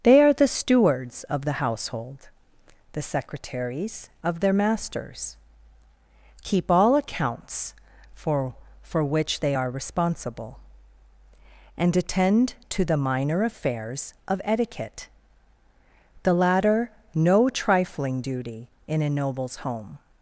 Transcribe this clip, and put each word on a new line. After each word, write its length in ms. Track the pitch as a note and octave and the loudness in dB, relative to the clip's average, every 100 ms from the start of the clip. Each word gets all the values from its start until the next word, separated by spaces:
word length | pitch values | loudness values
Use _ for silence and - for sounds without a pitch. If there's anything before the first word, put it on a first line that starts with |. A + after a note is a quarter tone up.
They 160 | A#3 C#4 | 8 8
are 120 | D4 | 8
the 140 | C#4+ C#4 | 6 2
stewards 760 | - - B3+ G3 B2+ B2 - | 2 2 4 6 2 -4 -14
of 200 | - C#3+ | -6 -4
the 160 | C#3 C#3 | -4 -2
household, 680 | B2+ A2 - A#2 B2 C#3 - _ _ _ - _ _ | -4 -4 -6 -8 -8 -16 -20 _ _ _ -20 _ _
the 100 | - | -10
secretaries 1040 | - C#3+ - D3 - B2+ B2 C3 G#3+ - - _ | -4 -4 -4 -12 -8 -6 -4 -4 -8 -10 -20 _
of 160 | E3+ E3+ | -6 0
their 140 | G3 | 2
masters; 840 | G3 G#3 A3 - - - - - - _ _ - - _ _ _ _ - - | 4 2 0 -4 -8 -10 -12 -14 -14 _ _ -20 -20 _ _ _ _ -20 -18
keep 280 | - G3 - | -2 -2 2
all 240 | F3 G#3+ | 4 6
accounts, 800 | C#4+ - - C3+ A2 - - - - - - - | 2 0 -4 -4 -4 -12 -12 -12 -16 -20 -20 -20
for 440 | - - C#3+ C3 - - - | -8 -2 -2 -2 -8 -20 -20
for 220 | - E3 | -4 -2
which 380 | C#3+ D#3 D#3 - | 0 0 -2 -2
they 140 | D3 | -2
are 160 | C#3 B2+ | 0 -2
responsible, 880 | C3 - - E3+ E3+ B2 A#2 A2+ B2+ - - - _ - _ - - - - - - | -6 -6 -2 0 -2 -8 -10 -12 -14 -20 -20 -20 _ -20 _ -20 -20 -20 -20 -20 -2
and 180 | F3 F3 | 2 2
attend 560 | - F#3+ F#3 G#3+ B3+ - - | 0 0 4 4 2 -2 -8
to 160 | - E3 | -2 0
the 100 | D3+ | 0
minor 480 | C3+ C3 C#3+ E3+ | 0 0 0 0
affairs 680 | A3+ - C#3+ A#2 A2 C#3 - _ - | -2 -2 -4 -4 -8 -10 -12 _ -6
of 140 | F#3+ G3+ | -4 -2
etiquette, 640 | A3 A#3 - A2+ - - _ _ _ _ _ _ _ _ _ _ - | -2 -2 -4 -10 -12 -20 _ _ _ _ _ _ _ _ _ _ -4
the 100 | F#3 | 0
latter 580 | F3 F3+ F#3 G#3+ A3 A#3 - _ | 2 4 4 2 2 -2 -10 _
no 360 | D#3 E3 G3 B3+ | 0 4 6 4
trifling 720 | - - F#3 F3+ - C#3 C3 | 0 2 2 2 -4 -4 -4
duty 500 | B2+ B2+ B2 A2+ B2 _ - | -4 -6 -8 -12 -16 _ -4
in 160 | D#3 | -2
a 80 | D3 | 0
noble's 480 | C#3+ C#3 C3 B2+ - | 0 -2 -4 -8 -6
home. 400 | C#3 A#2 A2 C#3 _ _ | -8 -8 -10 -18 _ _